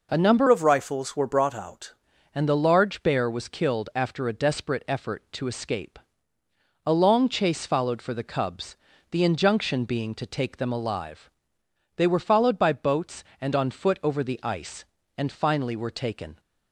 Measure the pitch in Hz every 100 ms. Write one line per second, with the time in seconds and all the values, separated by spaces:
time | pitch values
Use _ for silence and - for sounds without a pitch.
0 | _ 151 190 226 269 190 156 139 - 139
1 | 131 - 135 139 139 120 87 - - _
2 | _ _ _ 139 151 147 160 175 202 -
3 | 170 135 120 117 - - 156 113 107 131
4 | 131 - 123 107 143 - - 135 - 135
5 | - 104 _ - 127 - - 113 - -
6 | _ _ _ _ _ _ _ _ - 165
7 | 185 233 262 - 190 156 - 139 123 120
8 | - 117 113 - 98 90 - - _ _
9 | _ 170 175 165 196 214 - 135 120 120
10 | 110 110 120 - 131 - 123 120 113 98
11 | 80 78 - _ _ _ _ _ _ -
12 | 175 170 - 214 247 208 175 139 143 147
13 | 180 - - _ 139 139 131 - 190 185
14 | 151 143 127 127 120 95 - - - _
15 | _ - 139 - 156 151 123 113 117 -
16 | 120 - 80 80 _ _ _